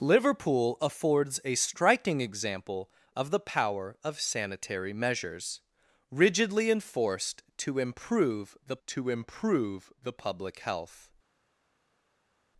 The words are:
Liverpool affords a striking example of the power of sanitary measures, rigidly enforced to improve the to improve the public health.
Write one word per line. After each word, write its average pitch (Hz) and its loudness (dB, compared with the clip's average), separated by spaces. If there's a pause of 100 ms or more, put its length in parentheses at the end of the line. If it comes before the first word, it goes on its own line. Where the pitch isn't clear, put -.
Liverpool 147 4
affords 143 0
a 135 0
striking 175 2
example 101 -6 (260)
of 135 -2
the 185 0
power 104 -2
of 151 -6
sanitary 98 -4
measures, 104 -4 (480)
rigidly 202 4
enforced 113 -2 (140)
to 135 -2
improve 123 -2
the 131 -6
to 123 -4
improve 117 0
the 123 -6
public 95 -6
health. 87 -6 (1500)